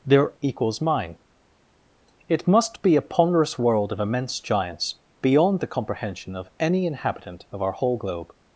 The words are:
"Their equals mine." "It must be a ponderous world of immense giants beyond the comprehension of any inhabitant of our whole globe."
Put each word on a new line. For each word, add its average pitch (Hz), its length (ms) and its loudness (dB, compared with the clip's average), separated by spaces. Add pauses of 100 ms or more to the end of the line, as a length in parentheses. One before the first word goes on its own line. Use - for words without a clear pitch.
"Their 139 360 4
equals 120 400 -2
mine." 127 380 -2 (1080)
"It 160 180 0
must 214 380 2
be 170 120 6
a 143 60 4
ponderous 170 560 0
world 110 340 2
of 98 80 -6
immense 120 400 -4
giants 90 600 -4 (220)
beyond 165 380 4
the 139 80 -4
comprehension 101 680 -6
of 92 140 -10 (100)
any 180 260 0
inhabitant 104 640 -6
of 98 100 -6
our 95 100 0
whole 123 260 -2
globe." 90 380 -6 (220)